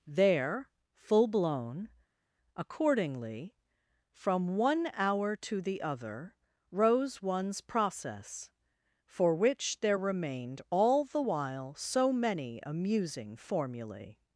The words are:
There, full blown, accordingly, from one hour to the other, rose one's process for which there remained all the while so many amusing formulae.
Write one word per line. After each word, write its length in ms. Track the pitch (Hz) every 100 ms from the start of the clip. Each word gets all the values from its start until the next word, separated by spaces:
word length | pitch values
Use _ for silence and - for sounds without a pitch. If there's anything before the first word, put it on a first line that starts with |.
| -
There, 640 | 147 196 165 131 220 277 _ _
full 320 | _ - 214 233
blown, 600 | 208 170 139 117 139 220 - _ _ _ _ _ -
accordingly, 960 | - - 311 254 160 131 113 110 180 _ _ _ _ _ _
from 460 | _ - 185 180 190
one 340 | 247 320 330
hour 440 | - 196 202 202 208
to 260 | - 202
the 180 | 185 196
other, 540 | 160 131 113 107 180 _ _ _ _
rose 500 | 180 220 247 269 -
one's 400 | 196 185 196 196
process 880 | - 233 202 - 139 104 - - - _ _ _ _ _ _
for 300 | - 175 165
which 440 | 233 285 - -
there 180 | 214 202
remained 640 | 196 190 156 127 120 131 -
all 320 | 180 226 277
the 180 | 277 -
while 540 | 254 156 139 135 131
so 400 | 147 - 254 262
many 480 | 254 233 180 127 117
amusing 720 | - 160 190 220 170 139 107 113
formulae. 840 | - 160 135 120 110 101 101 101 _